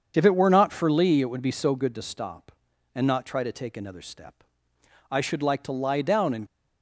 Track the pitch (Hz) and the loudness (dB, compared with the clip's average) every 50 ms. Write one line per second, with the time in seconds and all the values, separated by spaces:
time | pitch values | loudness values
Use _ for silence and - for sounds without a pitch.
0 | _ _ - 160 156 208 185 185 185 196 185 190 208 196 - - 170 160 151 156 | _ _ 0 4 4 4 4 6 4 6 6 6 6 4 0 -2 0 2 4 4
1 | 180 185 156 143 131 123 120 131 127 131 123 - - 147 139 127 135 127 117 110 | 4 4 4 2 2 0 -4 -4 -4 -4 -4 0 0 -2 0 0 -2 -4 -4 -6
2 | - - - - 113 95 85 82 _ - _ _ _ _ _ _ _ _ _ 127 | -12 -12 -10 -10 -10 -10 -10 -14 _ -20 _ _ _ _ _ _ _ _ _ -2
3 | 127 135 131 131 120 - - 135 123 120 - - 131 117 - 113 101 101 92 85 | 0 0 0 -2 -6 -6 -6 -4 -4 -4 -8 -8 -12 -10 -10 -12 -12 -12 -14 -14
4 | - - - - 78 69 _ _ _ _ _ _ _ _ _ _ _ _ _ _ | -16 -18 -18 -18 -20 -20 _ _ _ _ _ _ _ _ _ _ _ _ _ _
5 | _ _ 139 139 139 - 170 147 147 143 139 139 - - 131 131 135 135 139 147 | _ _ -4 -4 -2 -2 -4 0 0 0 0 -2 -4 -8 -6 -4 -2 -2 -2 -2
6 | 135 143 202 220 196 156 120 110 107 - _ _ _ _ _ _ | 0 0 0 2 2 0 -2 -4 -8 -12 _ _ _ _ _ _